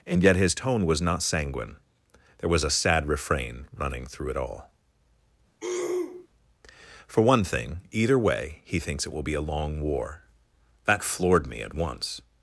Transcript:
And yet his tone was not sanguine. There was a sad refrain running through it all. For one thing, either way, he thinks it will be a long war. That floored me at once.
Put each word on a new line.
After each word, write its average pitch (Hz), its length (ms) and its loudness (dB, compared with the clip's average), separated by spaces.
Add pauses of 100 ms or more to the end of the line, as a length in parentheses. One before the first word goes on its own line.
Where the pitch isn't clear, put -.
And 87 180 4
yet 95 120 10
his 92 200 2
tone 120 320 0
was 80 160 2
not 87 200 0
sanguine. 67 540 -4 (640)
There 87 100 -2
was 78 140 4
a 73 60 0
sad 80 380 2
refrain 67 580 -2 (100)
running 64 300 -6
through 69 240 -8
it 64 80 -4
all. 60 340 -8 (2250)
For - 140 2
one 117 220 6
thing, 76 380 -6 (100)
either 113 280 2
way, 73 460 0
he 90 140 -2
thinks 76 260 -6
it - 80 -10
will 73 100 -6
be 76 120 -4
a 73 80 -2
long 76 400 -4
war. 71 400 -4 (640)
That 104 180 2
floored 90 420 4
me 57 160 -10
at 50 120 -10
once. 71 460 -6 (240)